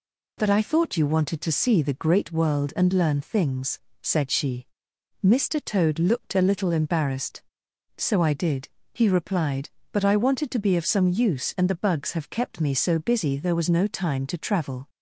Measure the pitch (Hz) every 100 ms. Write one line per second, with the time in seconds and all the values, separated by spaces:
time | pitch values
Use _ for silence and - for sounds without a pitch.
0 | _ _ _ - 202 202 214 320 330 -
1 | 147 156 151 160 165 - 247 202 143 139
2 | 156 190 - 160 160 147 143 - 185 185
3 | 165 143 - 220 151 131 131 - _ -
4 | - 156 139 - 139 123 - _ _ _
5 | _ _ 185 262 - 302 - 202 160 151
6 | 175 233 _ 190 185 202 185 165 156 165
7 | 143 135 - - _ _ _ _ _ -
8 | - 190 160 147 170 135 - _ _ -
9 | 220 185 - 190 151 135 - - - 208
10 | 196 208 247 269 294 233 196 175 - 202
11 | 180 185 240 131 - - 180 180 202 156
12 | - 165 - - 247 - 147 135 - 165
13 | 190 240 147 139 175 170 165 170 202 -
14 | 180 135 135 170 - 190 143 127 135 _